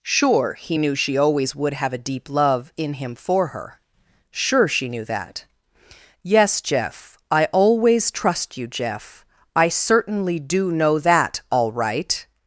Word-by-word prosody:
Sure 280 -3 +2
he 165 - -5
knew 150 -2 0
she 140 0 0
always 145 -2 +1
would 145 0 -3
have 135 -2 -3
a 125 - -5
deep 135 +4 -8
love 140 -1 +1
in 150 -2 -4
him 130 -3 -9
for 185 +6 0
her. - - -13 0.5
Sure - - +3
she 130 - -1
knew 120 -2 -7
that. - - -7 0.8
"Yes 210 +2 +4
Jeff, - - -4
I 155 0 +4
always 230 +4 +4
trust 175 -8 -2
you 120 -2 -7
Jeff, 115 -4 -8 0.3
I 165 +1 +5
certainly 205 -3 +1
do 180 +5 -2
know 155 -1 +2
that 170 0 +3
all 120 -3 +1
right." 120 +1 -3
150 Hz, 155 wpm, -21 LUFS, 130-185 Hz, 0.8 s, I